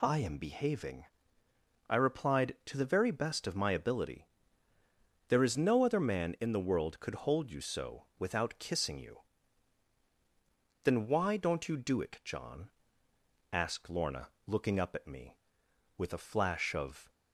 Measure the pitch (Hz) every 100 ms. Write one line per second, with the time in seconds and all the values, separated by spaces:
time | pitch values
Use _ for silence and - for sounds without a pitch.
0 | 123 151 98 101 76 - 143 143 - 65
1 | - _ _ _ _ _ _ _ - 110
2 | 131 - 143 135 127 - - 139 135 190
3 | 240 151 156 - - 92 101 92 117 123
4 | 71 62 - _ _ _ _ _ _ _
5 | _ _ _ 123 127 120 175 247 247 214
6 | 127 95 85 - 117 107 92 90 80 -
7 | - 104 - 156 131 71 - - 62 60
8 | _ _ 92 110 117 - - 175 - 143
9 | 120 - _ _ _ _ _ _ _ _
10 | _ _ _ _ _ _ _ _ - 123
11 | 107 151 190 214 175 165 - 151 123 127
12 | - - - 67 - 71 104 _ _ _
13 | _ _ _ _ _ 90 82 - - 85
14 | 78 65 - _ - 104 - 98 90 -
15 | - 67 64 _ _ _ _ _ _ -
16 | 90 - - 107 95 82 - 80 71 -
17 | - _ _